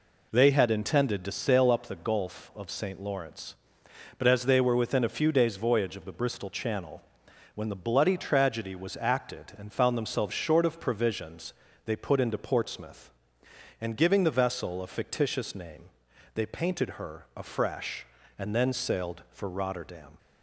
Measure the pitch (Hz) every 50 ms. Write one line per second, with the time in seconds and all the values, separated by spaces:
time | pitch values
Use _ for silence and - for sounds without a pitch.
0 | _ _ _ _ _ _ - 117 135 143 135 147 127 110 110 107 101 - - 143
1 | 139 123 104 95 92 98 - - - - 127 127 131 123 120 117 - - 101 85
2 | 87 113 110 107 92 90 - - - - _ 107 101 90 - - 107 98 98 -
3 | 98 101 101 95 85 78 76 - - - - _ _ _ _ _ _ - - -
4 | - - - _ 117 123 127 120 120 127 131 131 127 123 120 123 120 - - 127
5 | 123 110 - - 151 156 143 139 120 117 98 92 107 117 120 110 98 90 82 98
6 | 85 95 85 - 117 123 - - - 95 - - - 120 107 98 87 78 78 76
7 | _ _ _ _ _ - - - - - _ 104 110 110 101 95 85 117 117 135
8 | 156 180 190 170 - - 151 135 135 135 113 117 98 95 92 90 95 95 - -
9 | 117 123 127 135 - - 87 76 76 - - 104 101 104 - - 127 123 123 117
10 | 110 - - 120 107 95 - - - - 156 165 165 165 - - - 135 113 101
11 | 117 117 104 - 85 80 82 80 - - - _ _ _ _ _ _ - 110 -
12 | - - 143 131 127 117 107 104 - - 135 120 110 - - - 87 73 - -
13 | - - _ _ _ _ _ _ - - - - - - - _ 117 113 113 107
14 | 156 175 190 202 185 160 120 127 123 123 - - - 90 90 92 92 - - -
15 | - - - - 147 131 - 131 117 - - 98 87 82 78 - 90 95 _ _
16 | _ _ _ - - - _ 113 110 - - - 165 180 180 - 120 - - -
17 | 95 80 78 80 - _ _ - - - - - 120 95 80 - - - - -
18 | - _ _ _ - - _ - 101 107 104 120 123 131 123 - - - 107 92
19 | 90 87 87 - - _ _ - 104 95 90 98 95 95 92 90 82 - 87 82
20 | 73 69 73 - _ _ _ _